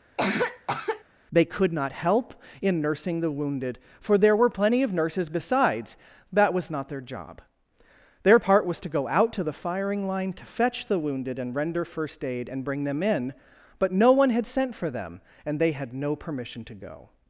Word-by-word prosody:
They 170 Hz, -1 st, +7 dB
could 190 Hz, +1 st, 0 dB
not 135 Hz, -4 st, -2 dB
help 205 Hz, -, 0 dB, 0.3 s
in 190 Hz, -4 st, +1 dB
nursing 155 Hz, +3 st, -2 dB
the 165 Hz, -1 st, 0 dB
wounded, 140 Hz, -4 st, -4 dB, 0.2 s
for 205 Hz, -1 st, +4 dB
there 215 Hz, +1 st, +7 dB
were 240 Hz, +2 st, +5 dB
plenty 215 Hz, +6 st, +2 dB
of 270 Hz, -, 0 dB
nurses 165 Hz, +1 st, -1 dB
besides, 175 Hz, -, 0 dB, 0.4 s
that 205 Hz, +1 st, +5 dB
was 180 Hz, -3 st, -3 dB
not 135 Hz, -3 st, -5 dB
their 140 Hz, -3 st, -8 dB
job; 125 Hz, -, -13 dB, 0.8 s
their 220 Hz, +5 st, +9 dB
part 200 Hz, -2 st, +4 dB
was 175 Hz, -2 st, -3 dB
to 180 Hz, -, -8 dB
go 150 Hz, -4 st, -2 dB
out 225 Hz, +3 st, +3 dB
to 185 Hz, -, -3 dB
the 155 Hz, -, -3 dB
firing 195 Hz, +5 st, -3 dB
line 190 Hz, -1 st, -3 dB
to -, -, -17 dB
fetch 245 Hz, +1 st, -1 dB
the 200 Hz, -6 st, 0 dB
wounded 130 Hz, -3 st, -4 dB
and 125 Hz, -1 st, -5 dB
render 170 Hz, +4 st, -1 dB
first 160 Hz, -2 st, -7 dB
aid, 125 Hz, -2 st, -5 dB
and 130 Hz, +1 st, -7 dB
bring 140 Hz, +1 st, -3 dB
them 145 Hz, +3 st, -2 dB
in, 140 Hz, -11 st, 0 dB, 0.5 s
but 190 Hz, -1 st, +2 dB
no 220 Hz, +7 st, +7 dB
one 275 Hz, 0 st, +6 dB
had 235 Hz, -1 st, +1 dB
sent 265 Hz, -1 st, -2 dB
for 170 Hz, -, -4 dB
them 100 Hz, -, -8 dB, 0.2 s
and 150 Hz, 0 st, -3 dB
they 165 Hz, 0 st, +3 dB
had 135 Hz, -4 st, -8 dB
no 145 Hz, +2 st, -2 dB
permission 125 Hz, -6 st, -8 dB
to 110 Hz, -1 st, -15 dB
go. 100 Hz, -1 st, -16 dB
165 Hz, 195 wpm, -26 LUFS, 140-200 Hz, 0.8 s, their